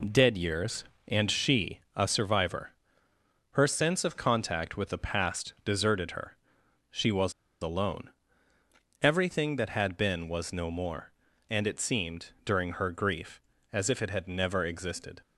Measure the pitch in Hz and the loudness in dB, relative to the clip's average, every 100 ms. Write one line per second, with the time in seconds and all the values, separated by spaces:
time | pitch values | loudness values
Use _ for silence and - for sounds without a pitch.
0 | 104 117 127 101 85 80 104 - - _ | 4 6 6 6 -2 0 -2 -6 -12 _
1 | - 104 104 - - 127 78 - _ - | -2 2 2 2 4 2 2 -8 _ 0
2 | 98 - 98 104 90 - - _ _ _ | 0 2 2 2 2 -2 -10 _ _ _
3 | _ _ _ _ _ - 143 - 160 185 | _ _ _ _ _ 2 2 4 2 2
4 | 170 - 131 117 107 82 82 - 98 - | -2 0 2 2 2 -4 -4 -4 -4 -4
5 | - 104 90 - - - - 101 107 101 | -2 0 0 -2 -10 -6 -2 2 2 2
6 | 85 - - _ _ _ _ _ _ - | -2 -8 -10 _ _ _ _ _ _ 0
7 | 117 98 95 - _ _ 82 85 101 71 | 2 2 0 -2 _ _ -4 -2 -2 -4
8 | - _ _ _ _ _ _ _ _ _ | -12 _ _ _ _ _ _ _ _ _
9 | 143 160 180 - 151 135 117 110 98 87 | 2 4 0 0 0 0 -2 0 0 2
10 | 104 87 82 85 82 90 85 85 87 76 | 0 0 -2 -4 -4 -4 -4 -2 -4 -6
11 | - _ _ _ _ 107 104 - - 123 | -12 _ _ _ _ -2 0 -4 -2 -2
12 | 82 82 - _ - 98 90 85 95 87 | -2 -8 -14 _ -2 0 0 -2 -4 -2
13 | 101 82 - - _ _ _ 104 98 123 | -2 -2 -8 -16 _ _ _ -2 0 -2
14 | 107 101 87 90 92 95 82 85 87 - | -2 -4 -4 -2 0 0 -2 -4 -6 -8
15 | - - _ | -12 -18 _